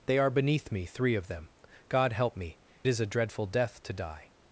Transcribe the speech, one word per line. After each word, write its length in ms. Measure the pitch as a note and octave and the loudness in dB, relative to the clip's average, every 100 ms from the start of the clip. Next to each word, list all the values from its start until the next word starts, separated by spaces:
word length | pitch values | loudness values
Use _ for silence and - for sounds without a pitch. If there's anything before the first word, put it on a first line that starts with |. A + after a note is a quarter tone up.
| - | 2
They 100 | C3+ | 2
are 120 | C#3 | 4
beneath 420 | C3 C#3 D3+ - | 4 2 0 0
me, 140 | G2+ | -6
three 300 | F2 - B2+ | -6 0 2
of 120 | A2 F2 | 2 -2
them. 220 | E2+ D#2+ _ - - - | -10 -12 _ -20 -20 -2
God 240 | C3 C3 | 2 2
help 220 | A#2 A#2+ | 0 -2
me; 220 | - E2+ - - - C3 | -2 -10 -12 -20 -4 -2
is 120 | A#2 | 0
a 60 | G#2+ | 0
dreadful 400 | A#2+ A2 - G#2 | 0 -2 -2 -2
death 360 | A#2 A#2 - | -2 -2 -4
to 100 | - | -10
die!" 380 | G2 E2+ D#2 - _ _ | -8 -8 -10 -18 _ _